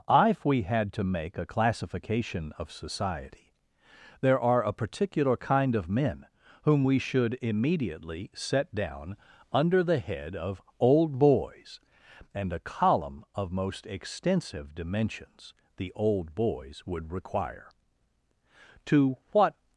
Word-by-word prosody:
IF 220 -4 +6
we 135 -5 +3
had 110 -4 -1
to 105 - -3
make 85 -4 -3
a - - -4
classification 95 -9 -2
of - - -9
society, - - -7 0.7
there 130 0 +5
are 120 +1 +4
a 105 0 -1
particular 150 - 0
kind 135 -3 +2
of 100 -6 -2
men 130 +7 -1 0.4
whom 150 -3 +5
we 135 0 +4
should 125 -1 0
immediately 110 - -2
set - - -1
down 75 +8 -6 0.4
under 175 +8 +4
the 170 -4 +2
head - - -8
of" 95 +2 -7 0.2
Old 140 +3 +5
Boys;" 140 -3 +3 0.5
and 100 -3 -4
a 85 - -5
column 70 -1 +1
of 100 -3 -4
most 95 +1 -5
extensive 100 - -3
dimensions 95 +6 -6 0.3
the 95 -2 -7
old 100 -7 0
boys 85 - -3
would 80 -3 -7
require. 90 +1 -6 1.2
To 135 -3 +5 0.2
what 195 -7 +5
110 Hz, 125 wpm, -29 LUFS, 95-135 Hz, 1.2 s, IF